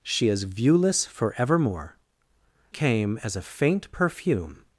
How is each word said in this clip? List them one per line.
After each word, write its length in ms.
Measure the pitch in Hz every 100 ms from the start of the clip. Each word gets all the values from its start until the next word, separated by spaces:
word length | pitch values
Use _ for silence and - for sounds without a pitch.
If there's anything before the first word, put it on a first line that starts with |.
She 260 | - - 117
is 140 | 101
viewless 640 | 98 95 127 170 185 190
forevermore. 880 | - - 110 - 123 170 131 87 76 _ _ _ _ _ _ _ _
Came 500 | - 151 113 104 110
as 100 | 110
a 80 | 95
faint 500 | - - 143 190 -
perfume. 720 | - 175 - 185 110 78 71 _